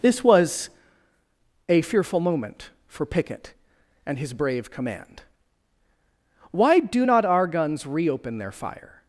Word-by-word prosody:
This 245 +1 +3
was 180 -9 +5 1.0
a 170 -1 +5
fearful 180 +1 0
moment 165 -11 -4 0.2
for - - -7
Pickett - - -5 0.5
and 140 -2 -6
his 145 -3 -7
brave 125 -2 -4
command. 120 -9 -9 1.3
Why 250 - +6
do 250 -6 0
not 235 -4 +4
our 180 +1 +3
guns 160 -3 -3
reopen 135 -6 -3
their 100 -2 -9
fire? - - -13
165 Hz, 125 wpm, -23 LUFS, 135-200 Hz, 1.3 s, Why